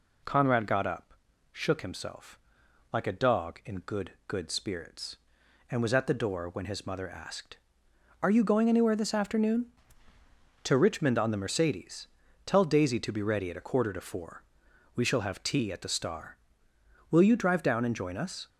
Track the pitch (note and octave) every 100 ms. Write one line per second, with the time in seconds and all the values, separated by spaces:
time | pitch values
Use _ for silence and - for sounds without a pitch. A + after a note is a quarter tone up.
0 | _ _ - C#3+ C#3 A#2+ G2+ G2+ F#2+ E2
1 | _ - _ _ _ - - D#3 F#2 F2
2 | F#2+ F2+ - - _ _ _ _ _ A#2
3 | A2 F#2+ B2+ G#2+ E2 - - F#2 - G#2
4 | F#2 - - G2 E2 - - F2 - -
5 | - - _ _ _ _ _ B2 A#2 C3
6 | - B2+ A2+ F2+ F2 G2+ F#2 G2 - F#2
7 | F#2 F2 D#2+ - - - _ _ _ _
8 | _ _ F3 A3 G#3 G#3+ A3+ A#3 A#3 G#3+
9 | G#3 G#3+ G3+ A3 G#3+ A#3 A#3+ _ _ -
10 | - - _ _ _ _ - C3 G3 -
11 | D3 A2+ A2 G#2 G2 - D#3+ F#2+ - -
12 | - _ _ _ - G3 E3+ D3+ D3+ A#2+
13 | - G#2+ G#2 G#2 F#2 E2 - C3+ A2 F2+
14 | - F#2 E2 - _ _ _ _ _ -
15 | A#2+ B2+ G2+ F#2 - C#3 G#2+ F2 - -
16 | F#2+ D#2+ - - _ _ _ _ _ _
17 | _ D#3+ G3+ A#3 F#3 F3+ D3 A#2 A#2+ A2+
18 | F2+ F#2+ F3+ - -